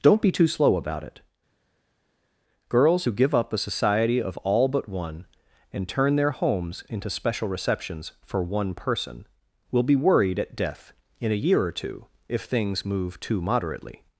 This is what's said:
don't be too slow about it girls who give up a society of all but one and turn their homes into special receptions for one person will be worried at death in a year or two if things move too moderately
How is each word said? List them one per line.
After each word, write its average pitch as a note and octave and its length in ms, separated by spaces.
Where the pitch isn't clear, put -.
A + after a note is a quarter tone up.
don't G3 200
be G3 100
too F3 160
slow C3 300
about D#2 260
it - 180
girls D#3 380
who B2 80
give B2+ 220
up A#2+ 180
a G#2 60
society A2+ 600
of F#2+ 180
all A2 300
but C3 220
one F2 380
and F#2 140
turn C#3+ 300
their D3 160
homes F#2+ 580
into G#2 220
special - 380
receptions F2+ 640
for F#2+ 200
one F#2+ 320
person - 520
will A#2+ 120
be C#3 140
worried C3 440
at - 160
death - 380
in A2 120
a G#2+ 40
year B2+ 260
or F2 100
two - 340
if A#2 160
things G#2 420
move F#2+ 340
too G2 220
moderately F2 640